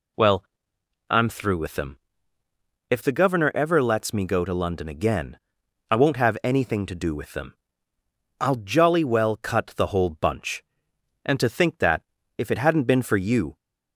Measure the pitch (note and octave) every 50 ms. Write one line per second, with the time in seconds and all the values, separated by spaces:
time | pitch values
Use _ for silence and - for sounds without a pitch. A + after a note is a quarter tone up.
0 | _ _ _ - A2+ G#2 G2 F#2 _ _ _ _ _ _ _ _ _ _ _ _
1 | _ _ - A2+ A#2 A2+ - - - G#2 F#2 E2 D#2 D2+ - - D2 C2+ C2+ _
2 | _ _ _ _ _ _ _ _ _ _ _ _ _ _ _ _ _ _ B2+ A#2+
3 | - D3 B2+ C#3 F3+ G3 F#3 F3 D#3 C#3+ - - D3 D#3 F3 D#3 B2+ A#2 A2 A2
4 | - - - G#2 F#2+ F2 G2 F2+ F2 F#2 F#2 F2+ F2 F2 F2 D#2 E2 D#2+ D2 D2+
5 | F2+ A2+ A2 F2 C#2+ B1 B1+ _ _ _ _ _ _ _ _ _ _ _ A2 A2+
6 | C#3 D#3+ C#3+ A#2+ C3 A2+ G#2 - - B2 C3 C3+ B2+ - A#2 G#2 G2 E2+ F#2 E2+
7 | F2 E2 D2+ D2 - - - D2+ C2+ C2 _ _ _ _ _ _ _ _ _ _
8 | _ _ _ _ _ _ _ _ B2+ C3 C#3 A#2+ G#2 F#2+ G#2+ D#3 E3 E3+ F3 E3+
9 | D#3+ B2+ A2+ A2+ A2 A2 G#2+ - - - - A2 - - - - F#2+ E2+ G2+ F#2+
10 | F2+ F2 D#2 _ - E2 C2+ C#2 - - - - _ _ _ _ _ _ _ _
11 | _ _ _ _ _ - C#3 B2+ - A#2 - - F3+ E3 - _ F#2+ E2+ D#2+ -
12 | _ _ _ _ _ _ _ - A#2+ - A2 F#2+ B2 D#3+ E3 D#3+ B2 A#2+ C3 C3
13 | B2 - A2+ G2+ F2+ G#2 B2 A#2+ E2+ C#2 - _ _ _ _ _ _ _ _